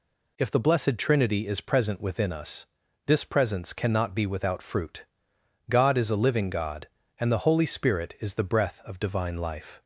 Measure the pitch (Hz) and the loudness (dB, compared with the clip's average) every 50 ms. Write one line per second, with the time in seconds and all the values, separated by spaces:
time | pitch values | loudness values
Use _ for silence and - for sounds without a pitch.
0 | _ _ _ _ _ _ _ - 135 - - 127 107 147 170 160 - 147 123 - | _ _ _ _ _ _ _ -4 -4 0 0 2 2 4 2 4 2 0 0 0
1 | - - 151 147 131 107 104 101 110 101 104 - - - - 131 110 107 101 - | 2 2 4 4 4 2 2 -2 -2 -2 -4 -4 -2 0 0 2 2 0 -2 -2
2 | 107 95 90 - 107 92 82 76 73 - - - - _ _ _ _ _ _ _ | -4 -4 -2 0 -2 -2 -2 -4 -4 -4 -6 -6 -8 _ _ _ _ _ _ _
3 | _ - 151 147 - _ - 143 131 110 104 90 87 - - - - 117 110 110 | _ 2 2 2 2 _ 0 0 2 2 0 -2 -4 -6 -4 -2 0 0 2 2
4 | 113 101 92 110 107 95 98 95 - 95 92 - - - - 107 82 - - - | 0 0 -2 -2 -2 -2 -2 -2 -2 -2 -2 -4 -8 -4 -4 -4 -4 -4 -10 -18
5 | - _ _ _ _ _ _ _ _ _ _ _ _ - 117 120 131 139 135 127 | -20 _ _ _ _ _ _ _ _ _ _ _ _ 0 2 4 4 4 4 2
6 | 113 104 110 101 113 135 117 113 98 92 87 85 80 76 76 76 - - _ _ | 2 2 2 2 2 2 2 2 -2 0 -2 -2 -4 -4 -6 -8 -12 -16 _ _
7 | _ _ _ _ 120 120 117 98 - 156 160 160 165 151 - - - 131 101 85 | _ _ _ _ 0 0 0 2 2 2 4 4 2 0 0 0 2 0 2 2
8 | 85 - - _ 113 104 - - 101 90 117 110 101 90 - - - - 95 92 | -2 -6 -8 _ -6 -4 -2 -2 -2 0 0 0 0 0 -4 -14 -16 -14 -6 -6
9 | - 95 95 95 90 87 85 85 85 82 78 76 - - - - _ | -4 -2 -2 -2 -2 -2 -4 -4 -4 -4 -6 -8 -12 -16 -20 -20 _